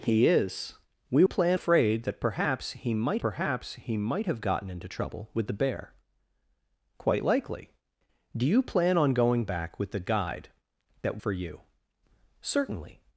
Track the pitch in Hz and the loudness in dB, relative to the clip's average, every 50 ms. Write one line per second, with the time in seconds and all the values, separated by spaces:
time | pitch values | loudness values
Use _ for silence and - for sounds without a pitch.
0 | - 120 110 107 120 156 180 151 104 95 - - - - - - _ _ _ _ | 2 2 4 4 6 6 4 4 2 0 -4 -10 -12 -14 -16 -20 _ _ _ _
1 | _ _ 123 143 180 185 - - 170 175 185 180 - 175 170 160 123 107 110 113 | _ _ 4 4 4 4 4 2 2 2 2 0 2 4 4 4 6 4 2 0
2 | 113 113 - - - 113 104 139 196 156 131 123 - - - - - 123 113 110 | -2 -4 -4 -2 -2 -2 -2 0 -2 -2 -2 -4 -6 -12 -12 -6 -4 -2 0 0
3 | 110 139 190 233 - 110 101 - 131 127 131 123 - - - - - 117 113 104 | 0 0 -2 0 -2 -4 -2 -2 -4 -4 -4 -4 -6 -12 -16 -12 -6 -4 -2 -2
4 | 104 107 139 190 226 196 135 110 - 104 92 - - 95 92 90 90 92 - - | -2 -2 -2 -2 -2 -4 -4 -2 0 0 0 0 -2 -6 -8 -8 -10 -10 -6 -6
5 | 104 - - 87 107 - _ 113 107 107 104 101 135 135 104 - - - _ _ | -6 -4 -4 -10 -10 -4 _ -2 -2 -2 -2 -2 0 -2 -2 -4 -10 -14 _ _
6 | _ _ _ _ _ _ _ _ _ _ _ _ _ _ _ _ _ _ _ _ | _ _ _ _ _ _ _ _ _ _ _ _ _ _ _ _ _ _ _ _
7 | - - 98 104 107 151 220 277 - - 92 - - _ _ _ _ _ _ _ | 0 0 0 2 2 0 0 0 -2 -4 -8 -8 -10 _ _ _ _ _ _ _
8 | _ _ _ _ _ _ - 117 120 143 190 254 254 - - 185 170 180 185 175 | _ _ _ _ _ _ -4 0 0 4 4 2 2 2 0 2 4 4 4 4
9 | 151 135 127 123 120 120 120 120 113 95 90 85 82 82 - - 104 - - 98 | 4 4 4 4 4 4 4 2 0 -2 -2 -4 -4 -6 -4 -4 -4 -2 -2 -6
10 | 87 - 113 104 92 85 60 - - - _ _ _ _ _ _ _ _ _ _ | -2 0 0 0 0 -2 -6 -8 -12 -18 _ _ _ _ _ _ _ _ _ _
11 | - 104 - 110 - 110 98 90 90 82 76 - - _ _ _ _ _ _ _ | -4 -4 -4 -2 -2 -2 -2 -2 -4 -6 -8 -12 -18 _ _ _ _ _ _ _
12 | _ _ _ _ _ _ _ _ - - - 285 277 - 110 85 71 - - - | _ _ _ _ _ _ _ _ -12 -2 -2 -2 -2 0 -6 -8 -8 -12 -16 -20
13 | _ _ _ | _ _ _